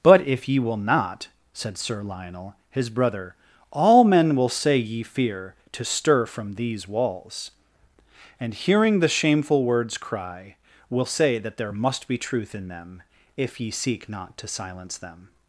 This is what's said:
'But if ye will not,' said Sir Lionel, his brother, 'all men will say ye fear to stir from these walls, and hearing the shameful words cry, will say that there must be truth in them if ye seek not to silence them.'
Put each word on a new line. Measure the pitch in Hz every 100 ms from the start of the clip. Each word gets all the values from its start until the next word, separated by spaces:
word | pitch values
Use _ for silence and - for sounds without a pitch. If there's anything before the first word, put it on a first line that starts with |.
'But | 160 190 139
if | 127 -
ye | 135
will | 117 107
not,' | 104 147 92 - - _ _
said | - 110 92
Sir | - 107
Lionel, | 101 92 90 90 95 - _
his | 135 120
brother, | 110 123 104 90 _ _ _ _
'all | 143 185 240
men | 226 180 160
will | 139 123
say | - 151 135
ye | 110 113
fear | 113 - 123 98 95 _ _
to | -
stir | 120 - 156 135
from | 110 - 104
these | 101 120 110 95
walls, | 107 123 92 - - - _ _ _ _ _ _ - - _
and | 120
hearing | 104 - 208 220 208
the | 160
shameful | - 156 151 147 143
words | 123 120 113 -
cry, | - 104 90 90 98 _ _ _ _
will | 123
say | 127 - 151 117
that | 107 -
there | 107
must | 104 117 - -
be | 123
truth | - 120 101
in | 104 92
them | 85 87 92 - _ _ -
if | 127 -
ye | 113
seek | - 131 113 -
not | 104 90 -
to | -
silence | - 95 92 90 -
them.' | 90 85 95 _